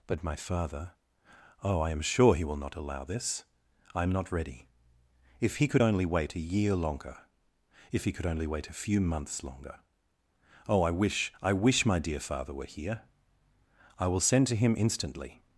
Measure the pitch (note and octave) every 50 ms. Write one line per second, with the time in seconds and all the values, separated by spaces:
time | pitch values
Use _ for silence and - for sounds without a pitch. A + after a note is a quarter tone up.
0 | _ - F#2 D#2 E2+ D#2+ D2+ - - - F#2 F2 E2+ C#2+ D2 D2 E2 F2 _ _
1 | _ _ _ _ _ - - - - - - _ - G2+ G2 E2 D#2 E2 D#2+ D2+
2 | D2+ - - - B2 A#2+ F2 D2 E2+ D2 D2 C#2+ C#2 C#2 - D#2 D2 C#2+ C#2 C#2
3 | C2+ D2+ F#2 B2 - - - - - _ _ _ _ _ _ _ _ _ - F2+
4 | F2 F#2 F#2 F#2+ F#2 - F2+ E2+ D#2+ - A#1+ - - _ _ _ _ _ _ _
5 | _ _ _ _ _ _ _ - A#2+ G#2+ - - D3 C#3 - C3 A#2 A2 G#2 F#2
6 | F#2 E2 E2+ E2+ D2+ D2 - F2 D#2 E2+ F#2 G#2 G#2 G#2 G2 F2+ E2 D#2 D2 C2+
7 | - - - - - _ _ _ _ _ _ _ _ _ _ - - - - A2+
8 | - G#2+ F2+ - F2+ F2 D#2+ D#2+ D#2+ D2+ D#2 D2+ D2 - - - - G#2+ G#2 G2+
9 | F#2+ E2+ E2 D#2 C#2+ - - - - C2+ C2 C2+ C#2 C2+ - - _ _ _ _
10 | _ _ _ _ _ _ _ _ _ _ - - - - G#2+ F#2+ E2+ E2 E2+ F2+
11 | G#2 G2 - - - - - - - F#2+ G2+ F#2+ G2+ B2+ B2+ - - A2+ F#2+ E2+
12 | D#2 E2 D2+ C#2+ - - D2 C2+ C2+ - C#2+ C2+ C2 - - - D2+ F#2+ A2 A2
13 | - _ _ _ _ _ _ _ _ _ _ _ _ _ _ _ - - _ -
14 | F#2 F#2 F2+ F#2 - - B2+ C3 C3+ B2+ A#2+ G#2 B2 A#2+ A2+ - G#2+ A2+ - -
15 | - D2+ C2 - C#2 C2 - _ _ _ _